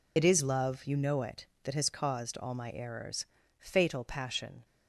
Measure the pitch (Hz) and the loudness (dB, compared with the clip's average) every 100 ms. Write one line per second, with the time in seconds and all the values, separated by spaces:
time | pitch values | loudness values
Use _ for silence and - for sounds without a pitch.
0 | _ 160 170 185 135 131 131 131 - 143 | _ 6 6 6 4 2 0 -2 -2 0
1 | 139 147 120 - - _ - 143 139 - | 2 0 -2 -8 -18 _ -4 0 -2 0
2 | 143 123 117 - 127 123 120 - 120 113 | -2 -2 -6 -6 -6 -6 -6 -8 -8 -8
3 | 107 - - _ _ _ - 190 170 131 | -8 -8 -10 _ _ _ 0 4 4 0
4 | 117 143 127 - - 120 - _ | -6 -6 -4 -6 -8 -14 -20 _